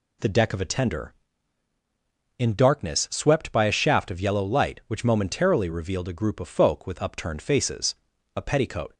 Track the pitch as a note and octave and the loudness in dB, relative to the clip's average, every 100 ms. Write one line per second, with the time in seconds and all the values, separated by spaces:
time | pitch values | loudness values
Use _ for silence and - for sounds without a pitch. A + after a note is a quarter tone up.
0 | _ _ A#2 G#2 A2 G2 F#2+ - B2+ D#2+ | _ _ 0 2 2 0 -4 -2 -2 -2
1 | A1+ _ _ _ _ _ _ _ _ _ | -10 _ _ _ _ _ _ _ _ _
2 | _ _ _ _ A#2+ G#2 D3+ D3+ F2 C#2+ | _ _ _ _ -2 4 4 4 -2 -4
3 | - - D3 D#3+ - A2+ G#2+ G2 D#3 A#2 | -4 0 2 2 2 2 2 2 2 2
4 | - F2 G2 G2+ G2 C#3 E2 - _ A2 | 0 -4 0 0 0 0 0 -4 _ -2
5 | A#2+ A2 F#2+ - F#3 D#3+ F2+ E2+ D#2+ F#2 | 0 2 0 0 2 2 0 -4 -4 -4
6 | F2+ E2 G#2+ - F2+ - C#3 D2+ - F2 | -4 -2 -4 -4 -8 2 2 2 -8 -6
7 | F#2+ - F2+ D#2 - C#3+ - C2+ - - | -6 -6 -8 -8 -2 -2 -2 -4 -6 -8
8 | _ _ _ - - C#3+ A2+ F2 C#2+ | _ _ _ -10 -4 -2 -2 -4 -8